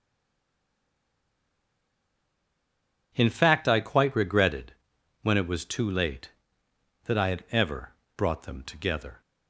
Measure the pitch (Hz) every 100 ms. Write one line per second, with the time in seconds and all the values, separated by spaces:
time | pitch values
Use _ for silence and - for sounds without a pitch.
0 | _ _ _ _ _ _ _ _ _ _
1 | _ _ _ _ _ _ _ _ _ _
2 | _ _ _ _ _ _ _ _ _ _
3 | _ - 117 - 165 156 - 113 - 139
4 | 135 113 92 101 95 71 - _ _ _
5 | _ _ 110 104 87 87 - - 110 92
6 | 85 67 - _ _ _ _ _ _ _
7 | - 107 95 90 - 113 90 69 - _
8 | _ - 98 78 - 67 - 78 90 78
9 | 67 62 _ _